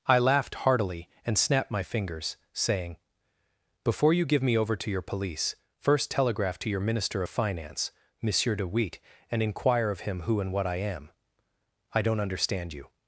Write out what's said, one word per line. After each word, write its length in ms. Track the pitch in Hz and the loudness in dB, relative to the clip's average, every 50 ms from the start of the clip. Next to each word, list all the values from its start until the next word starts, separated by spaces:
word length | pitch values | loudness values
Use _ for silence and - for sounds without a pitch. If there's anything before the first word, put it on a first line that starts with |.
| _ | _
I 120 | - 127 123 | 4 4 6
laughed 360 | 123 131 139 143 127 - - | 6 4 4 4 2 -2 -10
heartily 540 | - - 131 131 117 104 92 87 85 82 _ _ _ _ | 0 2 4 4 4 2 -2 -2 -8 -10 _ _ _ _
and 120 | - 110 | 0 0
snapped 340 | - - - 143 135 - - | 2 2 2 2 0 2 0
my 120 | 107 101 92 | -4 -4 -2
fingers, 540 | - - 113 98 87 82 80 78 - - _ _ _ _ | -2 -2 -2 -2 -2 -6 -6 -6 -8 -10 _ _ _ _
saying: 440 | - - - 107 95 87 85 85 - _ _ _ _ _ _ _ _ _ _ _ _ _ _ _ _ _ | -4 0 0 0 0 -2 -6 -10 -14 _ _ _ _ _ _ _ _ _ _ _ _ _ _ _ _ _
"Before 300 | 117 110 - - 156 170 | -2 0 4 4 4 4
you 120 | 175 170 | 4 2
give 180 | 139 151 135 127 | 2 2 2 4
me 140 | 131 117 | 4 2
over 180 | 110 110 104 110 | 2 2 2 0
to 160 | 101 - 107 | -2 -2 -2
your 100 | 98 92 | -2 -4
police, 540 | 87 - - 98 98 92 80 - - - - _ _ _ _ _ | -2 -4 -4 -2 -2 -4 -4 -4 -4 -4 -6 _ _ _ _ _
first 300 | - 143 147 139 - - | 2 2 2 2 2 -2
telegraph 480 | - - 135 123 107 - 101 92 87 - | 0 0 2 2 2 0 -2 -2 -2 -4
to 100 | - 113 | -4 -2
your 100 | 101 95 | -2 0
Minister 440 | 98 110 113 113 - - - 101 | 0 0 0 0 -2 -2 -2 -2
of 80 | 90 - | -2 -2
Finance, 640 | - - 113 107 92 85 78 76 - - - - _ _ _ _ _ _ | -2 -2 0 0 -2 -4 -8 -10 -8 -8 -8 -8 _ _ _ _ _ _
Monsieur 340 | - 110 101 - - 120 107 | -4 -2 -2 0 0 0 0
de 120 | 98 98 | 0 -2
Witte, 320 | 87 95 117 110 87 - - _ - - - _ _ | -2 0 -2 -2 -2 -6 -14 _ -20 -20 -20 _ _
and 120 | 120 113 | -2 0
inquire 480 | 110 107 101 - - 131 123 120 113 104 | 0 -2 -2 0 2 2 2 2 0 -2
of 100 | 101 - | -2 -4
him 220 | - 104 92 90 | -4 -6 -4 -4
who 180 | 82 117 113 104 | -2 0 0 0
and 120 | 95 95 | 0 -2
what 140 | 92 98 92 | -2 -2 -2
I 100 | 92 87 | 0 -2
am." 340 | 90 101 104 92 73 71 76 _ _ _ _ _ _ _ _ _ _ _ _ _ _ _ _ | -2 -4 -4 -6 -8 -10 -16 _ _ _ _ _ _ _ _ _ _ _ _ _ _ _ _
"I 100 | - 113 | -2 0
don't 180 | 104 113 110 107 | 2 2 0 0
understand 520 | 104 98 92 - - - 107 92 87 85 | 0 -2 -2 -2 -2 -2 -2 -4 -4 -8
you." 160 | 76 71 64 - _ _ _ | -10 -12 -12 -16 _ _ _